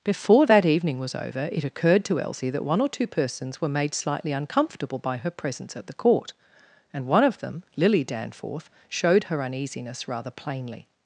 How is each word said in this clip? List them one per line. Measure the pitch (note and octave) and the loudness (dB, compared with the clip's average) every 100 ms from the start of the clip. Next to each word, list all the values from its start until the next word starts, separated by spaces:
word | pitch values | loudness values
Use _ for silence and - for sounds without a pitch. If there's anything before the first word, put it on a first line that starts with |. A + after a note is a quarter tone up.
Before | - G3 - A3+ D4+ | -2 -2 6 6 8
that | G#3+ | 6
evening | F3+ D#3 E3 B2+ | 6 2 0 -2
was | C3 | -6
over | - A#2+ B2+ D3 | -6 -6 -6 -4
it | - | -4
occurred | C#3 - E3 F#3+ | -4 2 4 4
to | - D#3+ | 4 -2
Elsie | - - B2+ | -2 -4 -4
that | C#3 | -4
one | C#3+ F3 | 0 0
or | C#4 | 0
two | - | -2
persons | A#3+ - C3 - C3 - | -2 0 -2 -4 -10 -4
were | D#3 | -2
made | C#3+ D3 | 0 -2
slightly | - D#3 D3 D#3 | -2 -4 -4 -4
uncomfortable | C#3 C#3+ - D#4 - C3 C3 | -4 0 0 0 -4 -8 -4
by | C3 B2 | -4 -4
her | E3 | -6
presence | - D3 B2 B2+ | -4 -6 -6 -12
at | A#2+ | -12
the | - | -14
Court; | - A#3+ F#3 - - _ _ _ _ _ | 0 2 2 0 -20 _ _ _ _ _
and | D3 | -10
one | B2+ E3+ | 2 4
of | C4+ - | 4 0
them, | B2+ C#3+ _ | -10 -12 _
Lily | - F3+ G3+ | 0 2 2
Danforth, | C3 A#2 A2+ - G#2+ C#3+ - _ _ | 0 -6 -8 -10 -10 -10 -12 _ _
showed | - F3 G3 | -2 4 4
her | - D#3 | 2 -4
uneasiness | C3 C3 C#3 C3 A#2+ B2+ - | -4 -6 -6 -8 -12 -12 -8
rather | A#2+ B2 | -6 -8
plainly. | - - C3+ B2 A2 - _ | -10 -8 -8 -8 -12 -16 _